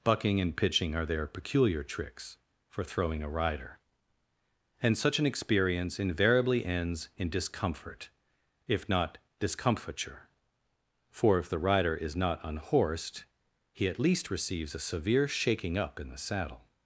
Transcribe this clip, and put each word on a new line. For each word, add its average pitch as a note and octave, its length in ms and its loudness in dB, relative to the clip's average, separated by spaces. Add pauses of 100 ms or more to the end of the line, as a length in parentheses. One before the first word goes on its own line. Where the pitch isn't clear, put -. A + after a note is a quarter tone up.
Bucking G#2 380 4
and E2+ 140 0
pitching E2+ 400 0
are E2 100 0
their D#2 220 -2
peculiar F#2 560 0
tricks - 540 -10 (320)
for - 140 -4
throwing D#2+ 380 0
a D2 80 -4
rider D#2 500 -2 (1000)
and A2+ 160 2
such D3 220 0
an D3+ 60 2
experience F#2 760 0
invariably A2+ 680 2
ends F2 520 -2
in F2 120 -2
discomfort - 800 -4 (580)
if G2+ 200 0
not F2+ 300 2 (220)
discomfiture, - 880 -2 (800)
for G2+ 280 4
if E2+ 120 -2
the E2+ 100 -2
rider F2+ 360 2
is D#2 200 -6
not F2 280 0
unhorsed D#2+ 840 -2 (480)
he G2 140 0
at F2+ 120 -2
least F3 300 2
receives E2 460 -4
a D2 40 -8
severe A2 480 0
shaking G2+ 500 -2
up F2+ 220 -4
in C#2 100 -10
the C2 80 -12
saddle. D#2+ 440 -6 (240)